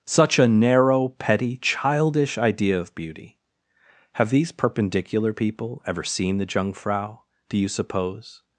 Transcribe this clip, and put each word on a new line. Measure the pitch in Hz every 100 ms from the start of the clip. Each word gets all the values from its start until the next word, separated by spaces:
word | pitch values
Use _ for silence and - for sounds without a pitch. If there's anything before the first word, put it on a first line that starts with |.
| -
Such | - 156 -
a | 123
narrow, | 110 120 127 131 131 131
petty, | _ - 107 123 127
childish | - - 139 147 156 147 139 -
idea | 117 104 101 92
of | 87
beauty! | - 82 76 107 _ _ _ _ _ _ _ _
Have | - 110
these | 135 165
perpendicular | - 120 - 101 95 90 110 110
people | 104 110 107 113 123 -
ever | 85
seen | - - 92 98
the | 98
Jungfrau, | 98 95 92 107 101 104 110 _ _ _
do | 104
you | 98
suppose | - - 98 92 104 - - _